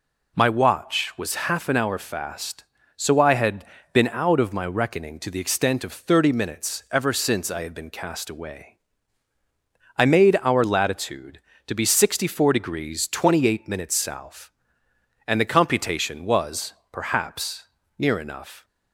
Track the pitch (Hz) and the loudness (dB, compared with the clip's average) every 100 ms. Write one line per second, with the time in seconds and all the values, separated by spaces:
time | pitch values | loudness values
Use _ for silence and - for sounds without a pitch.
0 | _ _ _ - 117 113 127 92 - - | _ _ _ 2 2 6 4 4 -2 -6
1 | - - 85 - - 170 - 131 110 95 | -6 -8 -8 -6 -4 -4 0 0 0 -4
2 | - 80 73 73 - - _ _ _ - | -8 -8 -8 -10 -12 -12 _ _ _ -6
3 | - 143 143 127 110 98 - - _ 123 | 2 4 4 4 0 -2 -16 -20 _ 2
4 | 120 117 170 160 107 98 90 95 117 - | 2 0 2 2 2 -2 -4 -2 -4 -6
5 | 78 78 107 92 90 - 131 127 90 - | -12 -10 -8 -6 -4 0 0 0 -6 -12
6 | - 165 151 120 95 76 - - _ 135 | 2 4 4 2 -2 -6 -10 -10 _ -2
7 | 135 123 - 104 85 85 82 80 80 - | 0 -2 0 0 -2 -6 -6 -10 -14 -12
8 | 87 78 - 78 80 71 - _ _ _ | -12 -10 -12 -12 -12 -14 -20 _ _ _
9 | _ _ _ _ _ _ _ _ _ - | _ _ _ _ _ _ _ _ _ 2
10 | 123 165 196 175 131 127 113 98 98 95 | 6 8 6 4 2 2 4 2 2 -2
11 | - 67 65 71 _ _ - 107 110 - | -8 -12 -16 -20 _ _ -6 -2 2 4
12 | 208 - 175 - 147 123 - 80 78 80 | 2 2 -4 2 2 2 -2 -8 -8 -6
13 | - - 170 165 123 110 - 98 85 - | -6 2 2 4 2 0 -4 -8 -4 -4
14 | - 69 67 - - _ _ _ _ _ | -4 -10 -14 -20 -20 _ _ _ _ _
15 | _ _ - 110 113 165 170 120 - 80 | _ _ -2 0 2 2 2 0 -2 -4
16 | - 76 92 117 76 78 - _ _ - | -4 -6 0 0 0 -8 -10 _ _ -10
17 | - 120 - - - - _ _ _ - | -2 -2 -2 -8 -10 -10 _ _ _ -4
18 | 143 101 73 67 - - _ _ _ | -2 0 -4 -14 -16 -20 _ _ _